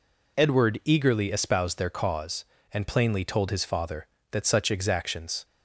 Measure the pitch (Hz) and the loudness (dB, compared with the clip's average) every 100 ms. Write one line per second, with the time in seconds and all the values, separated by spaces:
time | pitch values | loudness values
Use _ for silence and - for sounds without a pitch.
0 | _ _ _ - 151 131 113 107 - 156 | _ _ _ 2 4 6 4 2 2 4
1 | 135 110 101 101 - 95 90 - 90 - | 4 2 0 -2 0 0 0 -2 -4 -2
2 | 98 78 82 - - _ _ 107 98 131 | -2 -2 -6 -12 -12 _ _ -6 -2 0
3 | 117 101 92 110 95 98 - 90 82 76 | 0 0 -2 -2 -2 -2 -4 -4 -4 -8
4 | - _ _ 107 - 110 - 101 95 87 | -12 _ _ -6 0 0 0 -2 0 -2
5 | - 85 80 - - _ | -4 -10 -8 -10 -12 _